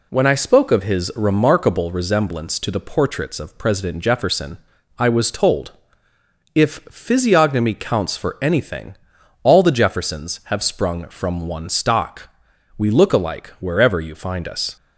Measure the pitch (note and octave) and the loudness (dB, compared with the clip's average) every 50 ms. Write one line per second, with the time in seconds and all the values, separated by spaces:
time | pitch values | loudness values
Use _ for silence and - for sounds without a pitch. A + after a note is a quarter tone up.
0 | _ _ - B2+ C3 C3+ C#3 C3+ - - B3 C4+ C#4 - B2+ G#2+ F#2 G#2 G2 F2+ | _ _ -2 2 2 2 2 0 2 4 4 4 6 4 2 0 2 0 -2 -2
1 | F2+ F#2+ - A2+ G#2+ G2+ G2 G2+ A2 C3 E3+ F3 - A2 E2+ F2+ E2+ E2+ F2+ F2+ | -2 -4 -4 -2 0 0 2 4 4 4 4 4 2 0 0 0 -4 -2 -4 -4
2 | F2 F2+ G#2 G#2+ G#2+ F2 E2+ D#2+ D#2+ E2+ - - - - F#2 G2 - - - D#3+ | -2 0 0 0 0 -2 -4 -8 -8 -8 -8 -6 -6 -6 -6 -6 -8 -2 0 0
3 | C#3+ C3+ - - C#2 - - - D#2 E2+ _ _ - A2+ G#2 F#2 G2 F2+ D#2+ E2+ | 0 0 -2 -8 -8 -8 -8 -12 -12 -12 _ _ -2 0 0 0 -2 -6 -6 -2
4 | F2 A2+ B2 - - F2+ - - D2 C#2+ - - _ _ _ _ _ _ _ - | 0 0 0 0 0 -4 -4 -4 -8 -10 -12 -16 _ _ _ _ _ _ _ -2
5 | B2 A#2+ A#2 A#2 A2+ - - - - F3+ A2+ C#2+ B1+ - - _ _ _ _ _ | 0 2 2 2 0 -2 -2 2 2 2 2 2 -4 -12 -20 _ _ _ _ _
6 | _ _ _ _ _ _ _ _ _ _ _ D#3 D3+ C#3+ - - _ - - - | _ _ _ _ _ _ _ _ _ _ _ 2 2 2 0 -14 _ -20 -20 -20
7 | - - A#3 C4 B3+ A#3 F#3 D#3+ D#3 D3+ C#3 B2 A#2 A2+ G2 - - - B2 A2 | -2 -2 0 0 4 4 4 4 4 4 2 0 0 0 -2 -4 -6 -2 -2 -2
8 | F#2+ - - - - - - _ - D3+ F3 C#3 - - - B1+ G#1 - - _ | -2 -4 -8 -6 -6 -6 -6 _ -2 0 0 -2 -2 -4 -12 -12 -12 -14 -20 _
9 | _ _ _ _ _ _ _ _ _ B2 D3+ F#3 F#3 F3 C#3 A#2 A2 F#2+ - F#2 | _ _ _ _ _ _ _ _ _ 6 6 6 6 4 4 4 2 2 2 -4
10 | E2+ - E2+ D2+ D2+ E2+ - - _ - G#2+ G#2 - - - - G2+ F2+ E2+ E2+ | -6 -6 -8 -10 -10 -12 -12 -14 _ -6 -6 -4 -4 -8 -4 -2 -4 -2 -2 -6
11 | E2+ - - - - F#2 F2+ F2 E2 E2+ E2 D#2+ E2 E2 - - - A#2+ A#2 A2 | -10 -12 -10 -6 -4 -4 -4 -4 -6 -6 -8 -8 -8 -6 -6 -4 -2 0 -2 -2
12 | D#2+ - - - - _ _ _ _ _ _ _ _ _ _ - G#2+ G#2+ G#2+ D3 | -2 -6 -12 -20 -20 _ _ _ _ _ _ _ _ _ _ -2 -2 2 4 4
13 | G3 F#3+ - G#2 F2 D#2+ D#2 - - - - _ F#2+ F2+ E2+ G2 A#2+ B2 F#2+ E2 | 4 4 4 0 0 -2 -8 -10 -14 -20 -18 _ -8 -4 2 2 2 2 2 -2
14 | D#2+ D#2+ D#2 - - F#2 F#2 F2+ E2 - - - - - - _ _ _ _ | -4 -6 -12 -10 -8 -6 -6 -6 -6 -8 -8 -8 -8 -8 -10 _ _ _ _